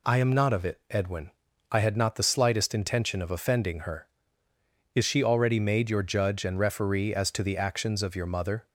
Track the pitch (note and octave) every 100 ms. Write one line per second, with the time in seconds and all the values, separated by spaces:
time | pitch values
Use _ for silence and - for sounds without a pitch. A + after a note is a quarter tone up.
0 | - B2 B2+ C3+ C#3 G2+ F2 - _ G#2+
1 | F2+ F2 D#2 _ _ _ _ A2+ A2 G#2+
2 | A2+ - - - A#2+ A2 - A2 G2+ A#2+
3 | A2+ F#2+ F2 F2 - B2 F#2 E2 E2+ D#2
4 | - _ _ _ _ _ _ _ _ -
5 | - C#3+ A#2 A#2 A#2+ A#2 G#2 A2 A2+ G#2
6 | F#2+ G#2 G2 G2+ F#2+ F#2 G#2 - G2+ G2
7 | G#2 G2 F#2+ - G2 F#2 G2 - A2+ G#2
8 | G2 F#2 F2 F2 F2+ G#2+ _